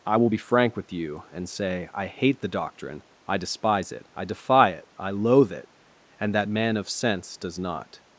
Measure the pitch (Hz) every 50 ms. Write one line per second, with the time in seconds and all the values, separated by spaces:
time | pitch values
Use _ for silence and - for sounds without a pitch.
0 | _ 104 107 113 120 113 107 107 - - 123 123 123 113 - 101 92 - 95 85
1 | 82 76 73 76 - - 71 87 92 92 - - 101 92 92 90 85 - - 101
2 | 98 92 - - 127 131 135 - - 98 98 98 82 - _ - - 67 76 71
3 | _ _ _ _ _ - 98 98 90 - - - - 110 107 98 90 - - 57
4 | - _ _ - 95 90 104 - - - 131 135 123 98 85 73 - _ _ -
5 | 92 98 98 101 107 117 127 139 135 92 85 69 - _ _ _ _ _ _ _
6 | _ _ _ _ 104 104 104 104 101 101 107 107 113 113 110 104 98 - - -
7 | - 117 101 90 82 - - - - 90 85 90 92 90 82 69 57 _ - -
8 | _ _ _